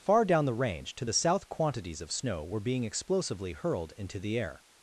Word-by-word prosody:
Far 225 +4 +7
down 165 -6 +5
the 130 - +2
range 110 - -2
to - - -5
the - - -2
south 175 +4 +4
quantities 115 - -2
of 85 - -10
snow 75 - -2
were 110 +5 -4
being 125 +2 0
explosively 110 - -1
hurled 80 -1 -3
into 100 -1 -8
the 105 +4 -2
air. 115 - -5
115 Hz, 210 wpm, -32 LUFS, 95-155 Hz, -, Far